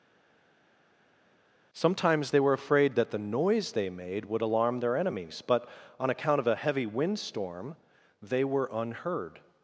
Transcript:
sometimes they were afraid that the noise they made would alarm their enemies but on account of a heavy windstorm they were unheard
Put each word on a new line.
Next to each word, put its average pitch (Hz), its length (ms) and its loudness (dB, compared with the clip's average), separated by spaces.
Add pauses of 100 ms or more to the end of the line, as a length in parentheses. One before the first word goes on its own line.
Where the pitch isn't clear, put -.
(1700)
sometimes 160 580 2
they 143 80 6
were 139 140 4
afraid 143 420 4
that 117 160 2
the 110 60 -4
noise 151 540 0
they 98 160 0
made 90 380 -6
would 107 160 -2
alarm 113 380 2
their 120 160 0
enemies 110 460 -4
but - 260 2 (300)
on 131 120 0
account 147 300 0
of 117 80 0
a 110 80 4
heavy 135 320 -2
windstorm 113 880 -4 (460)
they 127 220 0
were 135 280 0
unheard 117 680 -6 (240)